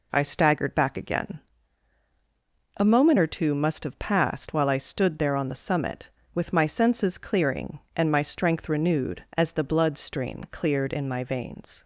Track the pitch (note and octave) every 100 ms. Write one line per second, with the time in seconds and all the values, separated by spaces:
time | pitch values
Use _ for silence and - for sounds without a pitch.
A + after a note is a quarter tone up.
0 | _ C#3 C#3+ - D#3 D3+ C#3 - C3+ -
1 | - - - D#3 _ _ _ _ _ _
2 | _ _ _ _ _ _ _ - G3+ A#3
3 | D#4 B3+ D#3+ - D#3 C#3+ D3+ - C#3+ -
4 | - F#3 C3 - - D#3 C#3 C3+ - -
5 | F#3+ D#3 D3 C#3 C3 - - F3+ G2+ -
6 | - _ _ E3+ E3+ E3+ D#3 - A#3 A#3
7 | F#3+ - - F#3+ D3 - - D3+ _ -
8 | D#3+ D3 D3 - F3+ D#3+ - D3+ E3+ D#3
9 | A#2+ F2+ - - E3+ - C#3+ D#3 D#3+ D3
10 | - D3 B2+ - - - D#3 C#3 C3+ D3
11 | C#3 B2+ B2 B2+ G#2+ - - -